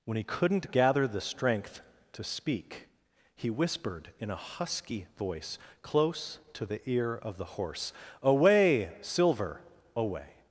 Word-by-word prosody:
When 110 -1 -3
he 110 - -2
couldn't 175 - 0
gather 135 +1 +5
the 100 -5 -5
strength 115 -1 -1 0.3
to - - -10
speak, - - -5 0.5
he 120 - -3
whispered 160 - -2
in - - -6
a - - -3
husky 170 - -5
voice, - - -5 0.2
close 155 +1 0
to 110 - -6
the 105 +1 -6
ear 120 -2 +1
of 110 -5 -9
the 95 - -7
horse, 80 -2 -4 0.3
"Away, 175 +7 +7
Silver 160 - +2 0.3
away." 110 -5 -4
130 Hz, 135 wpm, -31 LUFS, 110-165 Hz, 0.5 s, Away